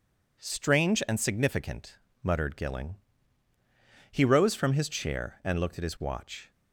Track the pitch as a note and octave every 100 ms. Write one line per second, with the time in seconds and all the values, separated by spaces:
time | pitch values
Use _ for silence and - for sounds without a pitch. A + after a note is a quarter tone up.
0 | _ _ _ _ - - - C#3+ E3+ G#3+
1 | - A2 - G2+ C3+ F3+ - - - -
2 | _ _ F#2 E2 D2 - D2 B1+ D2+ F#2+
3 | _ _ _ _ _ _ _ _ _ -
4 | - - C3 C#3 G#3 - C3+ C#3 D3 -
5 | D#2+ C2 A#1+ - F#2+ F2 E2+ - E2+ -
6 | D2 B1 - - - _ _